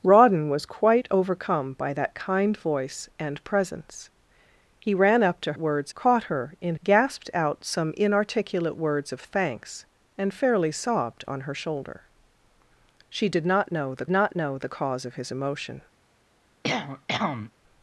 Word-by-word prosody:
Rawdon 190 -6 +9
was 145 +1 -1
quite 230 +3 +4
overcome 180 -7 0
by 135 - -4
that 140 0 -3
kind 200 +2 0
voice 145 -4 -4
and 145 -2 -6
presence. 200 -3 -3 0.7
He 210 - -1
ran 200 +4 +6
up 175 -2 +2
to 150 - -2
words 145 -3 -2
caught 245 -3 +4
her 150 0 -4
in 170 -3 -3
gasped 215 +7 +4
out 160 -4 -1
some 160 -2 -2
inarticulate 205 -4 +1
words 145 -3 -2
of 130 - -9
thanks - - -4 0.3
and 195 0 -2
fairly 215 - +2
sobbed 175 - -2
on 135 0 -6
her 140 0 -8
shoulder. 150 -4 -7 1.1
She 215 - 0
did 175 -2 -1
not 190 +1 +2
know 140 -6 -3
the - - -8
not 195 +1 +3
know 145 -6 -2
the - - -7
cause 130 -3 -4
of 125 - -11
his 125 -1 -8
emotion. 140 +3 -6
170 Hz, 145 wpm, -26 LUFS, 145-200 Hz, 1.1 s, Rawdon